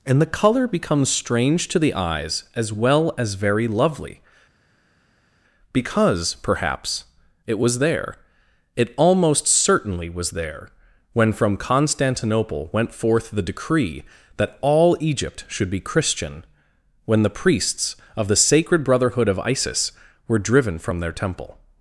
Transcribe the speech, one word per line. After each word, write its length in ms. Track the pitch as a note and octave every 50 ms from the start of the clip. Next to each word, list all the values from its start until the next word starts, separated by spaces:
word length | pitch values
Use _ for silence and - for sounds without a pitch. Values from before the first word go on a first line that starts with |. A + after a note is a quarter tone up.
| _
And 160 | C#3 C3 C#3
the 100 | D#3+ D#3+
color 360 | - - - G#3+ A3+ C4+ B3+
becomes 420 | A#3+ - E3+ - - D3+ C#3+ C#3 -
strange 580 | - - - - A#2+ A#2 B2 C#3 D#3 F3 - -
to 100 | - F3+
the 140 | D#3 C3+ -
eyes 520 | F#2+ F2+ E2+ D#2+ D2+ D#2 D#2 - - - _ _
as 180 | A#2+ A2+ G#2+ A2
well 400 | G#2 A2+ B2+ C#3+ D3+ D#3+ E3 -
as 180 | - A#2+ G#2+ G2
very 320 | F#2+ G#2 G2+ G#2 A2 A#2
lovely, 540 | A#2 G#2 G#2+ B2 E3 D3 - D#2 - - _ _ _ _ _ _ _ _ _ _ _ _ _ _ _ _ _ _ _ _ _ _ _ _ _ _ _ _ _ _ _
because, 640 | - C3+ A#2+ - - G#3 G#3+ F#3+ G#2+ E2+ E2+ - -
perhaps, 720 | - - - G2 - F#2+ D2+ C2 - - - - - - _ _ _ _ _ _ _ _
it 140 | - A2 G2
was 200 | A#2 A#2+ A#2+ B2
there 360 | C#3 E3 D3 E2+ - - - _ _ _ _ _ _ _ _ _ _ _ _
it 180 | - A#2 - -
almost 520 | - D3+ F3 F#3 F#3 E3+ D#3 D3 - -
certainly 600 | - - - - - G3 - - G#2 F2+ F2 E2+
was 240 | E2+ E2+ F2 E2+ -
there 380 | G2 F#2 E2 D#2 D2 - - - _ _ _ _ _ _ _ _
when 200 | _ A2+ A2 A2
from 240 | G#2 - A#2 G#2 G2
Constantinople 1120 | F#2 - - B2 C3+ D3+ D3 - - C#3 C3 B2+ - - G#2+ A2 A2+ G#2 - E2+ D2 D2 D#2+
went 200 | - G#2+ A2+ A2
forth 380 | - - - A2+ A2+ A2+ - -
the 120 | - G#2
decree 600 | F2 F#2+ F#2+ - - - D#3+ D#3+ A#2+ E2 D2 C#2+ - - - - _ _ -
that 200 | - G#2+ - - -
all 360 | - C#3 D3 D#3 E3+ F3 E3+ -
Egypt 440 | D3 D#3+ C#3+ - - - - - -
should 220 | - - - G#2 F2+
be 100 | G2 F2+
Christian; 640 | - - - E3 C#3+ - - - - C#2+ C#2+ D#2 - _ _ _ _ _ _ _ _ _ _ _ _
when 160 | - A2 A2
the 80 | G#2+ G2+
priests 640 | - - - F#3+ D3+ F#2 - - - - - - - - - - -
of 100 | A2 A2
the 100 | G2+ G#2
sacred 480 | - - - C#3+ D#3 D#3+ - F#3 D#3+
brotherhood 460 | C3+ C3 B2+ B2 B2+ B2 - B2+ A#2 G2+
of 100 | F#2+ F#2
Isis 540 | - A#2+ C3 - - - - - - - - - - - _ _ _
were 120 | - A#2 G#2+
driven 400 | F#2+ G#2+ A#2 C#3+ B2+ G#2+ E2 D#2+
from 220 | - - F2+ F2
their 120 | E2+ E2
temple. 460 | D#2+ - A2 G2 F2 - B1+ - - - _ _ _ _